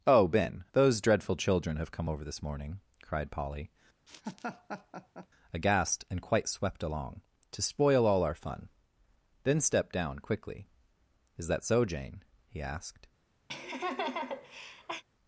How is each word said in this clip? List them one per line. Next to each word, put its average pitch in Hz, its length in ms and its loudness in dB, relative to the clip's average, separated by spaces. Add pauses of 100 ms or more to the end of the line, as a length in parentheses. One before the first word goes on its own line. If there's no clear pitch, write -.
"Oh, 113 200 8
Ben, 90 460 0
those 127 280 6
dreadful 104 340 4
children 85 420 2
have 80 140 -4
come 82 160 -4
over 76 180 -4
this 71 180 -10
morning," 76 400 -6 (200)
cried 73 300 -4
Polly, 73 400 -8 (1800)
aghast 92 580 2
and 92 100 -4
quite - 280 0
swept - 340 -4
along, 76 400 -6 (280)
"to - 100 -12
spoil 135 460 4
all 95 160 4
our 78 120 2
fun." - 340 -10 (760)
Then 147 180 2
stepped - 320 0
down 73 280 -4
quickly. - 480 -6 (680)
"Is 80 120 -8
that 82 160 0
so, 117 200 2
Jane?" 78 400 -8 (240)
he 76 140 -10
asked. - 440 -10 (2250)